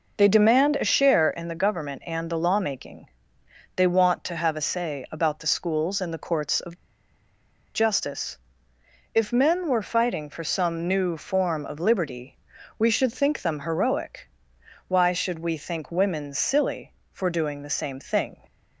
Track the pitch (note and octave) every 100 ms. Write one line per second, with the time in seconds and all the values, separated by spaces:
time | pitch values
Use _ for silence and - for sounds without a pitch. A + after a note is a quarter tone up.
0 | _ - G3+ G#3 G#3 B3 D4 D4 G#3+ -
1 | C#4 G3 D#3 - E3+ E3 G3 F#3+ D3 C#3
2 | - E3 E3 E3 E3+ G3+ E3 C3+ - -
3 | - _ _ _ _ - _ - F#3 F3+
4 | F3+ - - E3 E3 D3+ - F3 E3+ C#3+
5 | - D#3+ D#3+ D3 D3+ - F3 D#3 D#3+ G3+
6 | F3 D#3+ - D#3+ D3 - - E3+ _ _
7 | _ _ _ _ _ _ _ - A3 G3+
8 | C#3+ C#3 - - _ _ _ _ _ _
9 | _ A3+ G#3+ A#3+ C#4+ F4+ F4 A#3+ F#3+ A3+
10 | A#3+ F3+ D3+ - D#3 - F3 E3 E3+ F#3+
11 | F3+ D#3+ - F#3+ F3+ D#3 D3 D3 F3+ A3+
12 | C#3+ B2 B2+ _ _ - - _ A3+ G#3+
13 | C4 - C#4+ D4 F3 D3+ D3+ D#3+ C3+ C#3
14 | - - - _ _ _ - - _ F#3
15 | F3+ F3+ - E3 E3 E3 - E3 D3 E3+
16 | G3 D#3 D3 C#3 - C#4+ F#3+ A#2 - _
17 | _ - F#3 E3 D3+ C#3+ C#3+ - D3 C3+
18 | - G#3 A#2+ - _ _ _ _